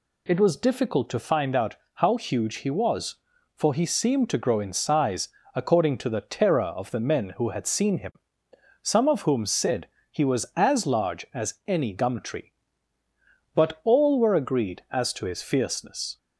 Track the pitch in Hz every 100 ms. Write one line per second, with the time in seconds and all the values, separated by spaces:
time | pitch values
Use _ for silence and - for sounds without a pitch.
0 | _ _ - 180 208 151 254 254 254 147
1 | 120 120 - 156 135 127 107 - _ -
2 | 175 240 - 127 110 - 135 151 226 98
3 | - - _ _ _ _ 156 143 170 -
4 | 226 277 233 131 127 110 98 92 - 156
5 | 127 90 - _ - 135 - 170 156 127
6 | 123 110 - - 214 143 90 90 98 117
7 | 120 151 98 90 113 95 - - 208 165
8 | 95 _ _ _ _ - _ _ - 202
9 | 277 254 - 131 107 - - 104 - _
10 | _ - 139 123 - - 220 285 156 120
11 | 95 87 - 127 - - - 180 123 95
12 | 123 120 - - _ _ _ _ _ _
13 | _ _ _ _ _ - 160 - 226 262
14 | 294 277 226 185 127 127 101 87 _ 131
15 | 123 - 98 87 - 139 104 - - -
16 | - - _